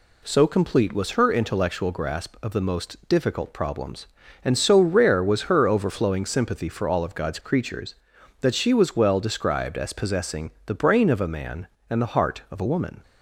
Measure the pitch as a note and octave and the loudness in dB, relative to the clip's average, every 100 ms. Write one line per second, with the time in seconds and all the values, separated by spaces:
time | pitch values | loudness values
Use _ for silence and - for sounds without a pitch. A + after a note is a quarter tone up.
0 | _ _ - D3 D3+ - - C3+ G2+ G2+ | _ _ -2 2 4 2 2 2 2 -2
1 | F#2+ - B3 A#2+ G#2+ G2 F2+ - F#2 F2+ | -2 0 2 2 0 0 0 -2 -6 -4
2 | D2 D#2 - - - G#2+ F#2 F2+ - - | -6 -6 -8 -10 -6 -2 -2 -4 -6 -16
3 | _ E3+ C3+ - D2 - D2 C2+ C2+ - | _ 0 0 -4 -8 -4 -6 -4 -10 -12
4 | - _ - - C3 B2+ - G3 F3 F#3+ | -18 _ -20 -6 -2 0 6 6 6 4
5 | A#3 F#2 F#2+ G#2+ - F3 G#2+ G#2 G2 - | 4 4 2 0 0 2 4 2 -2 -2
6 | G#2 F#2+ F#2+ C#3 A2+ F#2+ E2+ - F2 F2+ | -2 0 -2 -2 -2 -4 -8 -4 -2 -2
7 | E2+ - D#2+ - - C3+ A#2 - - - | -2 -6 -6 -6 -2 -2 -2 -10 -12 -16
8 | _ _ - _ C3 - A#3+ B3 F3+ - | _ _ -20 _ 0 2 2 4 4 4
9 | G#2 G2 - - F#2 C#2 B1 - C#2 - | 4 4 -2 -2 -2 -2 -4 -6 -8 -6
10 | G2+ F#2 - D#2 D#2+ _ - G#2+ D3+ A3 | -4 -4 -4 -8 -10 _ -10 0 2 4
11 | G#3 G#2+ F2+ D2+ B1+ C#2+ F#2 _ _ A#2 | 4 2 0 -4 -8 -10 -14 _ _ -2
12 | A#2 C3+ D2+ - - G2 G2 E3+ F2 - | 0 0 0 -4 -14 -6 -4 -2 -4 -10
13 | _ _ | _ _